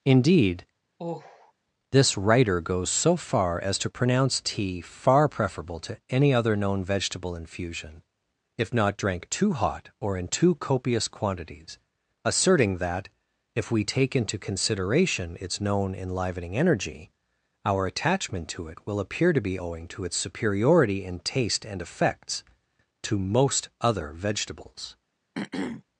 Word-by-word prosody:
Indeed, 130 Hz, -, +5 dB, 1.2 s
this 135 Hz, 0 st, +6 dB
writer 105 Hz, -2 st, +4 dB
goes 90 Hz, +1 st, -3 dB
so 170 Hz, +3 st, +4 dB
far 90 Hz, -, -1 dB
as 95 Hz, +2 st, -1 dB
to -, -, -2 dB
pronounce 125 Hz, +1 st, +2 dB
Tea 95 Hz, -5 st, -3 dB
far 135 Hz, -, +4 dB
preferable 85 Hz, -7 st, -5 dB
to 115 Hz, +7 st, -10 dB
any 135 Hz, +2 st, +4 dB
other 115 Hz, -3 st, +3 dB
known 100 Hz, -1 st, -1 dB
vegetable 90 Hz, -2 st, -3 dB
infusion, 85 Hz, -1 st, -10 dB, 0.6 s
if -, -, -3 dB
not 100 Hz, -3 st, +2 dB
drank 95 Hz, -4 st, -3 dB
too 200 Hz, +1 st, +1 dB
hot -, -, -3 dB
or 100 Hz, -3 st, -2 dB
in 90 Hz, 0 st, -6 dB
too 175 Hz, -, +4 dB
copious 125 Hz, -5 st, 0 dB
quantities, 95 Hz, -6 st, -7 dB, 0.5 s
asserting 125 Hz, -, +4 dB
that 90 Hz, +2 st, -4 dB, 0.5 s
"if -, -, -4 dB
we 110 Hz, -2 st, +1 dB
take 135 Hz, +3 st, +1 dB
into 110 Hz, -4 st, 0 dB
consideration 100 Hz, -, 0 dB
its 95 Hz, +1 st, -4 dB
known 100 Hz, -2 st, -1 dB
enlivening 90 Hz, 0 st, -6 dB
energy, 155 Hz, -, 0 dB, 0.5 s
our 95 Hz, -1 st, +1 dB
attachment 100 Hz, -, -2 dB
to 90 Hz, -, -8 dB
it 80 Hz, +1 st, -16 dB
will 105 Hz, -1 st, -5 dB
appear 165 Hz, -, +2 dB
to -, -, +2 dB
be 95 Hz, -2 st, -4 dB
owing 85 Hz, -1 st, -9 dB
to -, -, -8 dB
its -, -, -4 dB
superiority 110 Hz, -, +3 dB
in 90 Hz, -1 st, -9 dB
taste 115 Hz, +4 st, -1 dB
and 100 Hz, -5 st, -9 dB
effects 85 Hz, -, -2 dB, 0.6 s
to 105 Hz, -, -2 dB
most 115 Hz, +7 st, +2 dB
other 95 Hz, -11 st, 0 dB
vegetables." 105 Hz, +6 st, -6 dB
100 Hz, 135 wpm, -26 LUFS, 90-125 Hz, 1.2 s, this